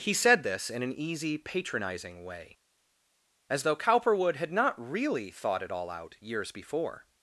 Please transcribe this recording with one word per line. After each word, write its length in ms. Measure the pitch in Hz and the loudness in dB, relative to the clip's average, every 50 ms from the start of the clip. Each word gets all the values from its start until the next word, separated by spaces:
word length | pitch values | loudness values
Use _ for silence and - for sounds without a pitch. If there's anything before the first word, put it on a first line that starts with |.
He 140 | - - 196 | 0 2 0
said 260 | - - 240 240 185 | 4 8 8 6 8
this 300 | 117 104 92 98 - - | 6 -2 -2 -2 -4 -6
in 100 | 113 123 | -4 -2
an 120 | 123 127 131 | -2 -2 -2
easy, 440 | 135 151 165 165 147 160 156 151 | -4 -4 -4 -4 -4 -4 -4 -4
patronizing 880 | 151 _ - - 185 180 - - 117 101 92 92 85 - 90 87 87 87 | -4 _ -4 -4 -4 -4 -2 -4 -2 -2 -4 -4 -6 -8 -12 -14 -12 -12
way, 320 | 90 87 87 80 - - _ _ _ _ _ _ _ _ _ _ _ _ _ _ _ _ _ _ _ | -12 -12 -12 -14 -18 -20 _ _ _ _ _ _ _ _ _ _ _ _ _ _ _ _ _ _ _
as 140 | 131 143 | -2 2
though 140 | - 160 151 | 4 2 2
Cowperwood 600 | - - 226 226 240 - 240 214 190 185 175 160 | 4 4 6 6 6 6 4 4 6 4 2 2
had 160 | 135 170 156 | 0 -4 -2
not 260 | 170 208 247 269 - - | 0 2 2 0 0 -4
really 520 | 117 120 147 214 269 302 214 131 104 92 | -8 -6 -4 -2 -2 -2 -2 -2 -4 -6
thought 320 | - - - 110 95 92 | -12 -4 -2 0 0 0
it 100 | 95 87 | -2 -4
all 160 | 95 90 90 87 | -4 -4 -4 -4
out 280 | 87 85 82 82 - _ | -6 -10 -10 -14 -16 _
years 320 | 104 107 117 107 95 - | -10 -6 -4 -4 -4 -6
before. 560 | - 101 85 - - 160 165 120 - - - _ _ _ | -10 -12 -10 -4 -2 -2 -2 -2 -6 -8 -18 _ _ _